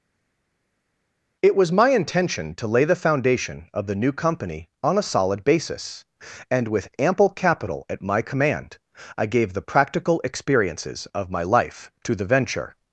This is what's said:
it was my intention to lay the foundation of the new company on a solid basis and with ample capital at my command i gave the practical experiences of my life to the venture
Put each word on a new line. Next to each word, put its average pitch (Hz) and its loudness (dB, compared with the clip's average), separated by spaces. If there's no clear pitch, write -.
it 196 4
was 180 4
my 220 6
intention 165 0
to 117 -8
lay 117 4
the 165 2
foundation 127 0
of 101 -4
the 101 -4
new 117 0
company 120 -4
on 170 2
a 196 -2
solid 98 0
basis - -2
and 123 0
with 107 -2
ample 185 2
capital 95 -2
at - -8
my 101 0
command 135 -2
i 110 -2
gave 110 0
the 95 -6
practical 165 0
experiences 98 -2
of 95 -6
my 87 -2
life 92 0
to 117 -2
the 98 -4
venture 101 -2